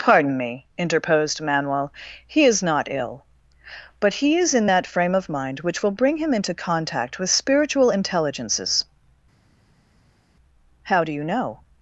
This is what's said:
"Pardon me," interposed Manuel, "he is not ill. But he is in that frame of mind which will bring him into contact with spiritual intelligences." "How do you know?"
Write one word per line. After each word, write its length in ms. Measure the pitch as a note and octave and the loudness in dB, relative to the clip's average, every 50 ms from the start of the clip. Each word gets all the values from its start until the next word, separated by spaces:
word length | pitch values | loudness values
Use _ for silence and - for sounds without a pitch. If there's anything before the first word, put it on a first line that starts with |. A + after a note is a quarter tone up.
| - | 6
"Pardon 320 | B3+ A3 F3 D3 C#3 C3+ | 6 6 6 6 2 -2
me," 300 | C3 B2 A#2+ A#2+ C3+ _ _ _ - | -2 -4 -6 -8 -12 _ _ _ -6
interposed 600 | F3 D#3+ E3 D#3 - - E3 D3+ D3+ D3+ - - | -2 0 0 0 2 2 2 2 2 0 -4 -6
Manuel, 520 | D#3 D3+ C#3+ C#3+ C#3 C#3+ C#3 C#3 C#3 C#3+ _ - - - - - _ | -2 0 0 0 0 0 -2 -2 -4 -6 _ -18 -20 -20 -20 -20 _
"he 180 | _ - D4+ D4+ | _ 2 4 4
is 180 | B3+ G#3+ F#3+ F#3+ | 4 4 2 0
not 240 | E3+ D3+ C#3+ - - | 0 0 0 0 -2
ill. 340 | C#3 C3+ B2 G#2+ A#2 C3+ _ _ _ _ _ _ _ _ _ - - - - - _ _ | -4 -4 -4 -6 -8 -14 _ _ _ _ _ _ _ _ _ -20 -20 -20 -20 -20 _ _
But 160 | - G3+ F#3+ | 0 0 2
he 200 | - C#4 C#4+ D#4 | 2 2 2 4
is 200 | F4 F4+ - C4+ | 4 2 2 2
in 100 | A#3+ G#3+ | 2 4
that 240 | G3+ F#3 F#3 F3+ | 4 2 2 0
frame 260 | - - F#3 F3 F3+ F#3 | 0 -2 0 0 2 0
of 140 | F#3+ F#3 | 0 -2
mind 320 | - C#3+ C#3 C3+ C3 C3+ C#3 | -2 -6 -6 -4 -6 -6 -4
which 240 | D#3 F3+ E3+ - - | -4 -4 -2 0 -2
will 80 | G#3 | -2
bring 240 | G3 - B3 C4+ D#4+ D#4 | 0 2 0 0 2 0
him 140 | D#4+ D#4+ B3+ | 0 0 0
into 220 | G#3 G3 - F3 | 0 -2 -4 -6
contact 640 | - - - E3+ E3 D#3+ - F3 C3+ A#2 B2 - - | -6 -2 -2 0 0 -2 -2 -4 -4 -6 -6 -6 -8
with 100 | F#3 F3+ | -4 -2
spiritual 640 | - - - - C4+ C#4+ D4+ C#4+ - C#4 C4 B3 | -2 -2 0 2 2 2 2 0 2 2 2 2
intelligences." 960 | G3+ G3 F#3+ - F#3+ F3 D#3 C#3+ C#3 - A#2+ G#2+ - - F#2 - - - - _ _ _ _ _ _ _ _ _ _ _ _ _ _ _ _ _ _ _ _ _ _ _ _ _ _ _ _ _ _ _ _ _ _ _ _ _ _ _ | 2 0 -2 -2 -2 0 0 -2 -4 -6 -6 -6 -6 -4 -4 -2 -2 -4 -4 _ _ _ _ _ _ _ _ _ _ _ _ _ _ _ _ _ _ _ _ _ _ _ _ _ _ _ _ _ _ _ _ _ _ _ _ _ _ _
"How 240 | _ - G3+ F3+ D#3+ | _ 0 0 0 2
do 60 | D#3+ D3+ | 0 -4
you 100 | D3 D3 | -6 -4
know?" 360 | D#3+ F#3+ B3 E3+ A#2+ G#2+ - _ _ _ _ | -4 -2 -2 -4 -6 -8 -12 _ _ _ _